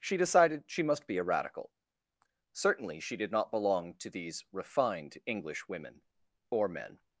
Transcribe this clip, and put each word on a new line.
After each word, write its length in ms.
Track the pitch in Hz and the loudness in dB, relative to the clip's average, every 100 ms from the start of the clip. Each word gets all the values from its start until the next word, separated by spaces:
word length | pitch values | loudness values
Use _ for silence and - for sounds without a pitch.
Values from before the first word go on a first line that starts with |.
She 160 | - 185 | -2 0
decided 460 | 180 180 165 151 | 6 8 6 4
she 160 | - - | -6 -2
must 240 | 151 143 | 2 0
be 120 | - 92 | 0 -2
a 60 | |
Radical. 480 | 90 80 - - - _ _ _ _ _ _ _ _ | 2 0 0 -10 -14 _ _ _ _ _ _ _ _
Certainly 500 | - 196 - 107 80 | -2 0 0 -6 -8
she 140 | - | -8
did 160 | 117 104 | -6 0
not 200 | 110 - | 0 0
belong 420 | 110 101 92 85 85 | 0 2 2 0 -12
to 120 | 87 | -10
these 360 | 92 82 80 - | -8 -8 -10 -10
"refined" 680 | 95 - - 123 87 73 - - | -10 -2 0 2 0 -8 -12 -6
English 420 | 107 78 76 - | -6 -6 -10 -8
women 320 | 87 67 60 _ _ _ _ _ | -10 -10 -18 _ _ _ _ _
or 180 | 113 101 | 0 0
men. 320 | 85 52 - _ _ | -2 -12 -16 _ _